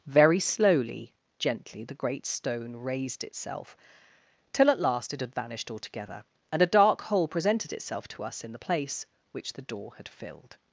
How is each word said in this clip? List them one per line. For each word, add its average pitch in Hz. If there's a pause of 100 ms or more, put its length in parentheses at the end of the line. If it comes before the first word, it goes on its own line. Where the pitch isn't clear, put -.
Very 151
slowly 123 (260)
gently 113
the 135
great 135
stone 120
raised 131
itself, - (800)
till 277
at 269
last 127
it 139
had 127
vanished 117
altogether, 104 (280)
and 160
a 175
dark 208
hole 185
presented 185
itself -
to -
us -
in 113
the 113
place 147 (260)
which -
the -
door 107
had -
filled. - (160)